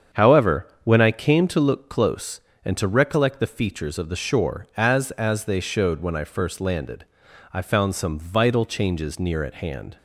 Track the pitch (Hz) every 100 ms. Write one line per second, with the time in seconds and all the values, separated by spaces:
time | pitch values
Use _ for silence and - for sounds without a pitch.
0 | _ - 110 151 104 71 - _ - 113
1 | 113 110 - 156 180 170 143 131 _ -
2 | 98 - - - _ _ - 92 98 113
3 | 147 160 135 - 110 - 107 - 76 76
4 | 80 87 - 127 82 - - - 113 131
5 | 135 - 110 107 - 95 - - 92 78
6 | 87 80 76 - 87 - 95 85 62 57
7 | - _ _ - - 92 - 107 98 92
8 | 90 78 85 107 120 120 113 - 98 85
9 | 76 76 90 80 71 - 87 65 50 -